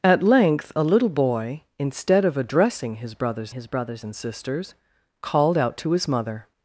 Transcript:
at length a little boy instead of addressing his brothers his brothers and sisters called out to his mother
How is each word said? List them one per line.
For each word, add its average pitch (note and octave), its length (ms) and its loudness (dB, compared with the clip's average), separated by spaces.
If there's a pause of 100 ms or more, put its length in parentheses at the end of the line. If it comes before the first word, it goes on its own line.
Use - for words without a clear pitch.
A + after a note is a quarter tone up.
at F#3 200 6
length G3 520 4
a D#3 80 0
little G3 300 2
boy B2+ 480 -2 (160)
instead F#3 480 0
of D#3+ 100 0
addressing C3+ 600 0
his A2+ 180 -10
brothers A2+ 400 -6
his A#2+ 180 -14
brothers A#2 380 -6
and G#2+ 100 -10
sisters C3 640 -8 (460)
called D#3+ 360 2
out B2 200 0
to D#3+ 160 -2
his F3 160 0
mother A2 400 -4 (160)